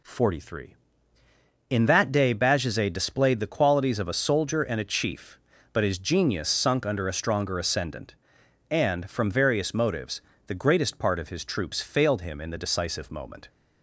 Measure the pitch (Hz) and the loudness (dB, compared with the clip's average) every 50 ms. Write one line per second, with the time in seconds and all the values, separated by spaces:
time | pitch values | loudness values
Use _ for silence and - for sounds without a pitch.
0 | _ - - - 123 107 85 73 - - 85 73 62 - - _ _ _ _ _ | _ -14 -2 2 2 2 2 -2 -8 -12 -14 -14 -14 -16 -20 _ _ _ _ _
1 | _ _ _ _ _ _ _ _ _ _ _ _ _ _ 131 117 117 110 160 185 | _ _ _ _ _ _ _ _ _ _ _ _ _ _ 2 2 6 6 6 6
2 | 202 135 135 147 139 123 117 104 123 127 143 139 120 123 98 113 104 98 85 92 | 4 4 2 2 2 2 2 2 4 4 4 2 2 0 0 2 0 0 0 -4
3 | - - - 127 135 131 127 107 107 - - - 151 143 143 143 135 131 117 101 | -6 -4 0 2 2 2 2 0 -2 -8 0 4 4 4 4 4 2 0 -2 -2
4 | 95 85 85 - - - 143 156 156 139 156 156 143 - 117 107 104 98 - - | -4 -4 -2 -2 0 2 2 2 0 0 -2 -4 -2 -2 -2 -2 -2 -2 -2 -2
5 | - - 110 - - - - _ _ _ _ _ _ _ _ 110 107 101 95 90 | -2 -4 -4 -6 -14 -20 -20 _ _ _ _ _ _ _ _ 2 2 2 0 -2
6 | 95 - 160 190 185 143 101 80 76 - - - - 135 127 127 117 104 104 98 | -2 0 2 4 4 2 2 0 -2 -2 0 2 2 2 0 0 -2 -2 -2 -2
7 | 95 95 92 - - 120 107 104 101 95 92 90 85 - - 101 87 80 69 - | -2 -2 -2 -2 -2 0 0 0 0 -2 -2 -2 -2 0 0 0 -2 -4 -6 -10
8 | - - - _ _ _ _ _ _ _ _ _ _ _ 151 165 143 101 90 87 | -14 -16 -20 _ _ _ _ _ _ _ _ _ _ _ 0 0 0 0 0 -4
9 | 87 - - - 113 101 92 131 139 135 120 101 - - - 110 117 110 85 76 | -6 -6 -4 -2 -2 0 2 2 2 2 2 0 -2 -2 -2 0 0 0 -2 -4
10 | 65 - - - _ _ _ _ _ - 101 87 - 135 170 180 139 - - _ | -8 -10 -12 -12 _ _ _ _ _ -8 -8 0 2 2 4 4 2 -2 -4 _
11 | - 101 90 85 80 - 92 82 - - - - 92 76 - - - - - 143 | 0 0 0 0 -4 -6 -8 -10 -8 -6 -6 -6 -4 -4 -4 -8 -8 -2 0 2
12 | 151 151 135 101 87 85 76 73 78 80 80 82 85 - - - 85 82 - 80 | 2 2 2 0 -4 -8 -8 -8 -8 -8 -6 -6 -4 -2 -2 -2 -2 -4 -4 -8
13 | 73 - 80 73 65 - - - - - _ _ _ _ _ _ | -8 -10 -10 -10 -10 -10 -14 -18 -20 -20 _ _ _ _ _ _